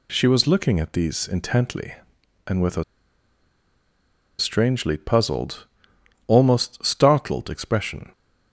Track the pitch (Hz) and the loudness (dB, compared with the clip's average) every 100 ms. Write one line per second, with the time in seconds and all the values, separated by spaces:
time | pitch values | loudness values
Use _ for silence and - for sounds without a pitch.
0 | _ - 123 127 - 190 - 90 78 - | _ 0 2 2 2 0 0 -2 -2 -2
1 | 82 - - 92 - 123 123 - 50 - | -2 -4 -4 -6 0 0 0 -6 -12 -14
2 | _ _ _ _ - 92 90 85 80 _ | _ _ _ _ -6 -2 0 -2 -8 _
3 | _ _ _ _ _ _ _ _ _ _ | _ _ _ _ _ _ _ _ _ _
4 | _ _ _ - - - 120 127 - 76 | _ _ _ -8 -4 0 0 0 -4 -4
5 | - 117 113 64 67 - - _ _ _ | 0 0 0 -4 -6 -12 -20 _ _ _
6 | _ _ - 113 131 123 - - - - | _ _ 4 4 6 2 -2 -6 -6 4
7 | 139 147 - 64 - 76 - 110 - - | 4 4 0 -6 -6 -10 -4 -4 -4 -12
8 | - _ _ _ _ | -16 _ _ _ _